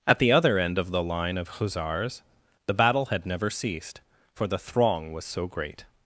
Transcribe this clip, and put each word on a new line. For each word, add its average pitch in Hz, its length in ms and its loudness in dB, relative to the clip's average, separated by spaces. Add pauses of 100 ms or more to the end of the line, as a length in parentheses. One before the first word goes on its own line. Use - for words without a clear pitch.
At 127 120 6
the 123 120 4
other 143 260 4
end 90 200 2
of 90 140 -2
the 90 120 0
line 85 340 -2
of 87 100 -4
hussars, 90 760 -4 (420)
the - 80 -2
battle 120 320 4
had 95 200 -2
never 92 240 -2
ceased; - 520 -6 (320)
for 110 140 -2
the 92 100 -2
throng 87 560 0
was 80 120 -8
so 90 220 -4
great. 76 380 -8 (200)